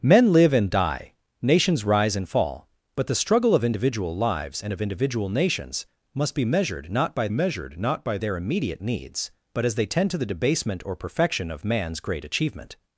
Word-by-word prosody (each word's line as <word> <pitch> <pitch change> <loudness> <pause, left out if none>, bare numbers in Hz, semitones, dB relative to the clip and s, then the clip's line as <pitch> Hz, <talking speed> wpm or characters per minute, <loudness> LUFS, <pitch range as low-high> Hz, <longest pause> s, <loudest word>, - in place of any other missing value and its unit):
Men 215 +1 +8
live 165 -1 +8
and 120 -7 +4
die; - - -1 0.3
nations 160 - +4
rise 105 0 +3
and 95 -3 -4
fall, - - -1 0.3
but - - -1
the - - -2
struggle 235 +1 +4
of - - +4
individual 110 -7 -1
lives 95 - -2
and 105 - -6
of 100 - -6
individual 110 +1 -2
nations 100 - -1 0.3
must 145 +1 -1
be 135 -5 0
measured 115 - -1
not 120 +7 0
by 120 -4 -1
measured 110 - -2
not 115 +7 -2
by 110 -5 -2
their 105 -3 -3
immediate 85 - -3
needs, - - -4 0.2
but 120 +1 0
as 115 - 0
they 110 - +1
tend 180 - 0
to 180 - -2
the - - -2
debasement 100 - -1
or 95 - -5
perfection 165 - -1
of 75 -2 -10
man's 95 -8 -2
great - - -5
achievement." - - -4
115 Hz, 195 wpm, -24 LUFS, 95-150 Hz, 0.3 s, Men